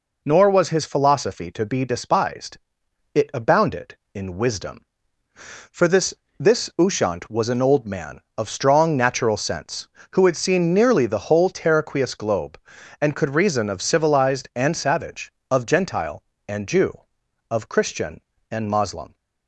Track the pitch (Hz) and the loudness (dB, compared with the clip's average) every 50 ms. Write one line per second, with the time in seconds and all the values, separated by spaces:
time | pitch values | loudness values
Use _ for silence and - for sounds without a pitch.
0 | _ _ _ _ _ 139 151 180 202 202 196 190 170 - 160 160 - - - 151 | _ _ _ _ _ 2 4 6 6 6 6 4 2 2 -2 -4 -4 -2 -2 2
1 | 139 143 143 135 - 101 - - 87 85 - - 110 104 131 131 131 123 123 110 | 4 4 4 2 0 -8 -8 -8 -10 -10 -4 -4 -4 -2 -2 -4 -2 -2 -4 -6
2 | - _ 165 196 147 85 - - - - - - _ _ _ _ _ _ _ _ | -2 _ 0 0 0 -2 -6 -10 -16 -16 -18 -20 _ _ _ _ _ _ _ _
3 | _ _ _ 147 143 - - 123 113 - 165 208 214 - - 85 - - - _ | _ _ _ 0 0 0 -4 -4 2 2 4 4 2 0 -2 -8 -12 -16 -20 _
4 | _ _ _ 101 98 95 87 92 113 127 110 90 78 73 62 - _ _ _ _ | _ _ _ -10 -10 -8 -6 -2 -2 -2 -2 -4 -10 -12 -14 -16 _ _ _ _
5 | _ _ _ _ _ _ _ - - - - - - _ _ - 175 170 180 190 | _ _ _ _ _ _ _ -20 -20 -20 -20 -20 -20 _ _ 0 2 4 4 2
6 | 170 - - _ _ _ _ _ 139 180 240 233 - - _ - 170 202 - - | 2 0 -8 _ _ _ _ _ 4 4 4 4 0 -6 _ 2 2 2 2 0
7 | 113 90 85 87 - - 107 113 110 113 123 123 131 135 143 143 113 104 98 92 | -2 -2 -2 -6 -12 -6 -4 -2 -2 0 0 0 2 2 2 2 0 -6 -10 -8
8 | 78 73 64 - _ _ _ - 110 - - - - 135 139 151 160 165 156 131 | -10 -12 -16 -20 _ _ _ -10 -8 -8 -8 0 2 4 4 4 4 2 2 2
9 | 123 123 - - 127 113 107 98 - - 90 76 - - - - - _ _ - | 0 0 0 0 -2 0 -2 -2 -4 -6 -6 -8 -8 -12 -14 -14 -14 _ _ -20
10 | - _ - 190 190 185 170 - - 190 185 180 175 165 175 196 233 254 233 160 | -20 _ 0 4 4 4 2 0 -2 0 0 2 2 2 2 2 2 4 4 2
11 | 123 104 107 101 - - 156 165 180 185 - - - 165 160 156 151 - - 143 | 2 0 -2 -4 0 2 4 4 4 2 -2 -2 0 2 2 2 0 -2 -2 -2
12 | 127 113 - - 107 107 104 90 73 69 - - _ _ - - - - - _ | -2 -2 -4 -8 -2 -2 -2 -2 -2 -8 -14 -20 _ _ -20 -20 -20 -20 -6 _
13 | 147 156 143 - 160 143 135 156 196 214 143 123 107 101 98 95 - - - 160 | -2 -2 0 -2 -4 0 0 0 0 2 0 -2 -2 -2 -4 -6 -2 -2 0 2
14 | 156 156 147 135 131 135 135 131 - - _ 120 127 147 170 - - 139 156 165 | 2 2 2 2 2 0 -2 -4 -8 -10 _ -2 -2 -2 -2 -2 -2 -2 -2 -2
15 | 98 76 - - - - _ _ _ _ 131 131 120 113 143 170 196 - 120 98 | -4 -10 -14 -16 -18 -18 _ _ _ _ -2 -2 2 2 0 0 0 -2 -4 -4
16 | 80 78 76 - _ _ _ _ _ - 104 104 101 - - 190 165 98 - - | -4 -6 -8 -12 _ _ _ _ _ -10 -8 -8 -6 -2 0 0 0 0 -4 -12
17 | _ _ _ _ _ _ _ _ _ _ 120 113 - _ - 214 208 - - - | _ _ _ _ _ _ _ _ _ _ -4 -4 -4 _ -2 0 0 0 -6 -8
18 | 107 76 76 - _ _ _ _ _ _ 113 110 110 104 104 104 104 92 - 82 | -8 -8 -8 -16 _ _ _ _ _ _ -8 -6 -4 -2 0 0 -2 -2 -6 -14
19 | 65 - _ _ _ _ _ _ _ | -14 -16 _ _ _ _ _ _ _